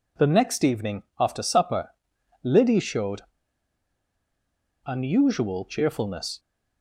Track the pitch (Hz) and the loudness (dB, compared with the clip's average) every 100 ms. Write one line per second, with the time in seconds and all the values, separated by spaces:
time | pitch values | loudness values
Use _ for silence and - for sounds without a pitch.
0 | _ - 147 175 - - 143 113 104 101 | _ 0 4 4 2 0 0 0 -6 -8
1 | _ - 120 - - 175 170 101 - _ | _ -2 -2 -2 0 0 2 -4 -6 _
2 | _ _ _ _ 123 156 247 214 - 120 | _ _ _ _ 2 2 4 2 0 -6
3 | 101 101 _ _ _ _ _ _ _ _ | -6 -8 _ _ _ _ _ _ _ _
4 | _ _ _ _ _ _ _ _ - 127 | _ _ _ _ _ _ _ _ -8 -6
5 | 131 208 277 - 107 92 98 - 151 - | 0 2 2 2 -2 -4 -6 -2 -2 -2
6 | 104 87 - - _ _ _ _ | -6 -6 -10 -12 _ _ _ _